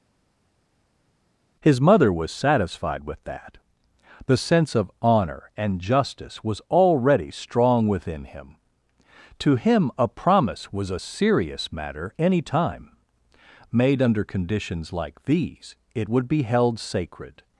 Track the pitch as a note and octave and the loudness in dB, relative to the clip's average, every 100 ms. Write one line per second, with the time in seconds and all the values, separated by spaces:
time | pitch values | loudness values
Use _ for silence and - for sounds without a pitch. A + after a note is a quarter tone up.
0 | _ _ _ _ _ _ _ _ _ _ | _ _ _ _ _ _ _ _ _ _
1 | _ _ _ _ _ _ D#3 B2+ D3+ G#3 | _ _ _ _ _ _ 2 4 6 6
2 | A#2 E2+ E2 - C3+ C#3 F2 - E2 C#2+ | 6 2 -4 -2 0 0 0 -4 -6 -6
3 | D2 C#2 - C2+ - - _ _ _ _ | -10 -12 -12 -14 -16 -20 _ _ _ _
4 | _ - - B2+ - E3+ D#3 D3+ F#2+ _ | _ -14 0 0 2 2 2 0 -2 _
5 | A#2 A2+ F2 C2 - - G#2+ F#2 F2+ C3 | 2 4 2 -6 -14 -6 -4 -2 0 0
6 | C3 - - - A2 G#2 - E3 F#3 D3+ | 0 -10 -18 -8 -6 -6 -2 2 4 4
7 | B2+ C#3 D2 - - A#2+ B2 A#2+ G#2+ F#2+ | 2 2 0 -14 -4 2 4 4 2 0
8 | - D#2 C2+ C#2+ C#2+ D2+ _ _ _ _ | -4 -10 -12 -16 -18 -20 _ _ _ _
9 | _ - - - D3+ B2 G#3+ A#3+ C#3+ - | _ -20 -20 -2 0 2 4 2 2 0
10 | A#2 - E3 G3 A2+ D2+ - G2 F#2+ F2+ | -2 0 2 2 2 -4 -10 -8 -6 -6
11 | - - G#3 F3 D#2+ C#2 - D#2 D2 C#2 | -8 -2 0 2 -2 -8 -10 -10 -10 -8
12 | F#2 - E3+ F#3 - D3 D#3 - - _ | -10 -2 0 0 0 -2 -2 -6 -18 _
13 | _ _ _ _ - - - A#2 C3 C#3 | _ _ _ _ -20 -20 -2 2 2 4
14 | B2+ G#2+ F#2+ G2+ F2 G#2 - E2+ D#2 F2 | 2 2 -2 -4 -2 -4 -4 -8 -6 -8
15 | D#2 - - E3+ G2+ - - - _ - | -8 -8 -2 0 -2 -10 -20 -20 _ -8
16 | G#2 B2 B2+ D#3 A2 B2 A#2+ A2+ - G#2 | -2 -2 0 -2 0 2 2 0 -6 -6
17 | E2+ - E2+ - _ | -6 -12 -18 -20 _